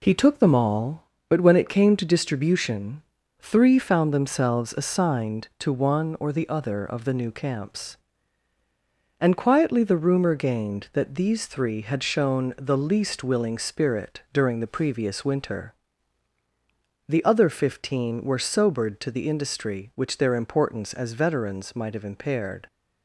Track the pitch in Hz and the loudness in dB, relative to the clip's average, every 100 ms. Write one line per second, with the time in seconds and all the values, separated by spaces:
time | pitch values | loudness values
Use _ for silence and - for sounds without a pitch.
0 | - 185 277 285 190 127 113 104 117 160 | 2 4 4 6 4 6 4 0 -2 -8
1 | _ _ _ 170 175 175 - 196 202 208 | _ _ _ 6 6 6 4 4 4 4
2 | 160 170 - 139 156 180 - 107 101 147 | 2 0 0 -2 0 0 0 -4 -6 -12
3 | _ _ _ _ - 220 254 262 - 175 | _ _ _ _ 0 4 6 6 4 2
4 | 156 143 139 - 123 120 113 - - - | 2 0 0 0 0 0 -2 -6 -4 0
5 | 175 127 110 110 - _ - 131 139 147 | 0 0 -2 -6 -10 _ -4 0 0 0
6 | 160 160 147 147 - 151 120 101 101 120 | -2 -4 -4 -4 -4 -4 -4 -6 -6 -6
7 | 117 127 120 - 143 117 95 - - - | -4 -4 -4 -6 -6 -6 -10 -14 -16 -18
8 | _ _ _ _ _ _ _ _ _ _ | _ _ _ _ _ _ _ _ _ _
9 | _ _ 170 180 240 277 330 240 214 175 | _ _ 2 2 4 4 4 2 2 2
10 | 165 180 175 147 135 117 107 101 - 143 | 4 4 2 2 0 -2 -4 -6 -4 -4
11 | 131 139 190 220 - 139 123 107 107 135 | -4 -2 -2 -2 -4 -4 -2 -4 -4 -4
12 | - - 139 131 127 - 135 135 147 208 | -2 0 0 0 -2 -6 -2 0 2 0
13 | 202 - 127 123 117 113 - - 147 110 | 0 -4 -2 0 0 -4 -6 -2 0 0
14 | - - _ 143 131 117 113 - 156 120 | -6 -18 _ 0 2 0 -6 -2 -4 -2
15 | 107 - 139 139 - 95 95 _ _ _ | -4 -4 -4 -4 -6 -10 -10 _ _ _
16 | _ _ _ _ _ _ _ _ _ _ | _ _ _ _ _ _ _ _ _ _
17 | - 160 - 226 175 - 143 - - 131 | -2 2 4 4 4 4 -2 -2 -6 -4
18 | 120 117 135 127 - - 208 131 110 104 | -2 -4 -4 -4 -2 2 2 2 -4 -4
19 | - 120 - 151 143 - 110 98 101 - | -8 -4 -4 -4 -4 -6 -6 -8 -10 -6
20 | 131 - 131 120 113 156 147 117 104 - | -6 0 0 0 -2 0 0 -2 -10 -8
21 | 120 113 160 143 104 95 98 120 110 104 | -8 -2 -2 -2 -4 -6 -10 -8 -6 -6
22 | 101 101 - 131 98 98 - _ _ _ | -10 -8 -6 -4 -6 -10 -16 _ _ _